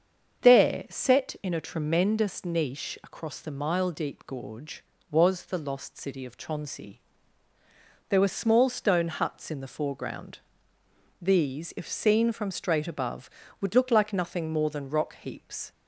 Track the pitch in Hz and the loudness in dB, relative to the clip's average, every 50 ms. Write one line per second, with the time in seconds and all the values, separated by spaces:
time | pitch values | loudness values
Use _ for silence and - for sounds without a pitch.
0 | _ _ _ _ _ _ _ _ - 247 247 226 165 - - - - - - - | _ _ _ _ _ _ _ _ 8 10 10 10 8 4 0 -4 -8 -10 -12 -6
1 | - - 254 277 - - - - - 185 175 165 - - - 165 151 151 160 170 | 2 2 2 2 2 -2 -14 -8 -4 -4 -4 -4 -4 -4 -4 -4 -2 0 0 2
2 | 185 202 220 214 220 196 - - - 175 170 165 156 127 131 - - - - - | 2 0 0 0 -2 -2 -4 -8 -6 -2 -2 0 -2 -2 -4 -8 -10 -10 -12 -12
3 | - - - - - 151 - - - 156 143 139 143 151 170 185 185 180 160 - | -16 -18 -14 -10 -10 -10 -10 -10 -10 -10 -6 -4 -2 -2 0 0 0 -2 -2 -4
4 | 156 143 - _ - - 139 123 113 113 110 117 151 156 - - _ _ _ _ | -6 -6 -6 _ -12 -10 -10 -8 -8 -10 -10 -12 -12 -14 -14 -16 _ _ _ _
5 | _ _ 156 156 170 185 190 180 - _ - 170 147 139 135 131 - - _ - | _ _ 4 4 4 4 4 0 -6 _ -6 -6 -4 -6 -6 -6 -8 -16 _ -8
6 | - 143 123 131 131 123 - - - - 156 151 151 143 - - - 104 98 _ | -8 -8 -8 -6 -10 -12 -12 -14 -6 -6 -6 -6 -6 -8 -10 -12 -14 -16 -16 _
7 | _ _ _ _ _ _ _ _ _ _ _ _ _ _ _ _ _ _ _ _ | _ _ _ _ _ _ _ _ _ _ _ _ _ _ _ _ _ _ _ _
8 | _ _ 202 190 196 190 - - - 220 220 233 254 254 - - _ 214 180 175 | _ _ 4 4 4 2 0 -2 0 4 6 6 4 4 0 -2 _ 2 2 2
9 | 170 165 151 - 170 - - _ - - 156 139 131 131 - - 151 143 139 - | 2 -2 -2 -2 -4 -4 -4 _ -8 -8 -6 -6 -8 -10 -6 -4 -4 -4 -2 -4
10 | 127 123 110 107 - - - - _ _ _ _ _ _ _ _ _ _ _ _ | -6 -6 -6 -8 -10 -14 -18 -20 _ _ _ _ _ _ _ _ _ _ _ _
11 | _ _ _ _ 170 180 196 180 151 135 131 147 170 - - - 165 - - - | _ _ _ _ 0 2 4 4 2 0 -4 -8 -10 -8 -10 -10 -8 -8 -10 0
12 | - 214 208 220 233 233 220 - 214 196 - - - 190 165 151 151 180 151 - | 2 2 4 4 2 2 0 -2 -6 -6 -6 -6 0 0 0 0 0 -2 -4 -4
13 | 131 123 123 123 - - - - - - - _ - 190 - 254 254 - 240 214 | -4 -4 -4 -8 -12 -18 -20 -20 -20 -20 -8 _ -4 4 4 2 4 6 4 4
14 | 202 - - 185 170 - - 180 160 160 160 156 151 151 143 147 139 131 143 151 | 4 4 -2 -2 -2 -2 -4 -4 -4 -2 0 0 0 0 -2 -4 -6 -2 0 0
15 | 156 - - - - 139 - - _ _ - - - - _ _ _ | 0 -2 -8 -12 -10 -10 -10 -10 _ _ -14 -14 -14 -14 _ _ _